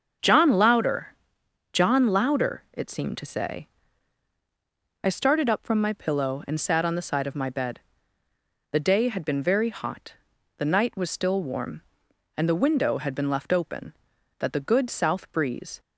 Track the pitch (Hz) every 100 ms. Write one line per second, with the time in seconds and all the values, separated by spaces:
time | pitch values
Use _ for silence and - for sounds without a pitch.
0 | _ _ - 240 330 190 220 240 160 107
1 | - _ _ _ _ _ _ - 180 262
2 | 247 190 247 285 165 - _ - - -
3 | 143 - 143 - 95 - - _ _ _
4 | _ _ _ _ _ _ _ _ _ _
5 | 190 - 269 320 247 214 - 220 208 214
6 | - 143 135 135 - 156 - 160 170 170
7 | - 143 139 143 131 131 123 120 _ _
8 | _ _ _ _ _ _ _ 156 147 202
9 | 240 202 151 139 143 202 233 - 120 -
10 | - - _ _ _ _ 147 185 233 -
11 | 180 - 185 196 147 123 - 160 _ _
12 | _ _ _ - 165 165 277 311 120 131
13 | 143 135 143 139 - 180 165 - 160 _
14 | _ _ _ _ 139 147 139 240 247 -
15 | 160 185 - 165 139 120 - - _